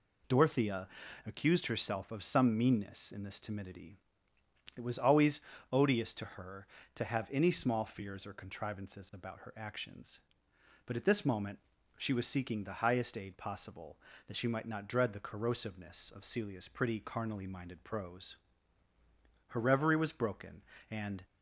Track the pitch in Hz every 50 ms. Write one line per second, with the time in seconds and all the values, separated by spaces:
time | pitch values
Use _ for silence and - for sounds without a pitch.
0 | _ _ _ _ _ _ 135 127 127 113 - 131 110 101 98 92 92 - - -
1 | - - - - - 110 - - - 151 175 175 - - 113 - - - 104 98
2 | 92 - 113 104 - - - 139 127 120 110 110 120 131 127 107 98 87 - -
3 | - - - 107 101 101 - - - - 107 104 98 92 87 87 85 82 98 _
4 | _ _ _ _ _ _ _ _ _ _ _ _ _ - _ - 117 123 117 -
5 | 123 127 147 151 147 151 143 - - - - - - _ - 135 143 139 131 113
6 | 110 - - - 107 - - - 90 92 95 98 101 _ - - - _ _ -
7 | 113 104 117 113 107 - 135 135 160 180 170 - - 131 117 110 110 - - -
8 | 104 101 98 95 - 101 98 - - 95 - - 107 104 104 98 98 95 - 101
9 | 95 - - 90 - 95 87 - - - - 110 110 104 - - - - - -
10 | - - - - _ _ _ _ _ _ _ _ _ _ - _ _ - 117 117
11 | - 190 202 202 - 147 120 107 101 101 104 - _ _ _ _ _ _ _ _
12 | - - 135 120 117 - - 139 127 - 117 107 98 98 95 - 113 117 123 123
13 | 117 - - 110 98 98 90 - - 104 101 - - - 90 87 82 73 - _
14 | _ - - - _ - - - - 117 117 113 - 113 110 104 101 101 117 123
15 | 127 120 101 101 - - - 104 110 120 120 - - 107 85 90 87 87 - -
16 | - - - 101 - - - 123 110 101 95 90 - - _ - 131 117 113 104
17 | - - - 120 113 110 107 101 95 95 95 90 87 90 90 80 _ - 113 107
18 | 95 87 87 95 - - - _ _ _ _ _ _ _ _ _ _ _ _ _
19 | _ _ _ _ _ _ _ _ _ _ - 123 110 127 135 135 147 160 156 156
20 | 160 147 - _ 117 104 95 _ - 90 82 - _ _ - - - _ 110 107
21 | 104 101 98 92 92 _ _ _